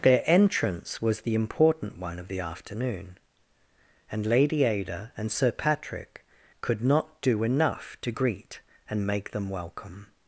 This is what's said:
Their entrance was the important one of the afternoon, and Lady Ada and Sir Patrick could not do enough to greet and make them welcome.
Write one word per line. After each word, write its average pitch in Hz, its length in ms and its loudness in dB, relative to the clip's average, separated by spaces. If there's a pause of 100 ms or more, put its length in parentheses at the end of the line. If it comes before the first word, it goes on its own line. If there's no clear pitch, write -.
Their 127 240 6
entrance 156 760 2
was 110 200 0
the 110 140 -2
important 110 640 2
one 87 180 -6
of 90 100 -10
the 95 120 -4
afternoon, 90 760 -6 (960)
and 107 140 -2
Lady 139 380 4
Ada 101 520 -2
and 110 160 -4
Sir 123 200 2
Patrick - 760 -4 (360)
could 110 200 -2
not 139 400 2
do 110 220 2
enough 127 580 0
to 123 100 -4
greet 117 520 -4 (280)
and 104 160 0
make 101 260 -2
them 101 180 -4
welcome. 95 580 -10 (200)